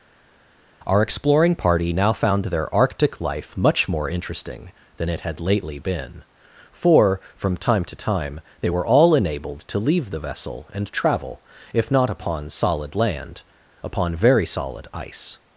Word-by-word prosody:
Our 100 +2 +4
exploring 150 +9 +4
party 85 - +1
now 100 +5 +3
found 100 -3 0
their 80 -4 -3
arctic - - +2
life - - -6
much - - +3
more 75 -2 -2
interesting 90 +1 -6 0.2
than 85 - -4
it 85 -2 -3
had 80 -2 -7
lately 85 -5 -1
been, 80 -7 -6 0.5
for, 105 - +5 0.2
from 95 -2 -2
time 105 -2 +1
to - - -11
time, 80 -8 -3 0.2
they - - +1
were 90 +1 -1
all 150 +8 +7
enabled 75 - -1
to 100 - -4
leave 150 - 0
the 80 - -6
vessel - - -5
and 100 0 -5
travel, - - -1 0.3
if 115 +4 0
not 130 -2 +3
upon 75 -3 -5
solid 75 -1 0
land, 100 - -2 0.4
upon 85 -1 -3
very - - +5
solid - - -2
ice. - - -4
90 Hz, 155 wpm, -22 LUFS, 80-110 Hz, 0.5 s, all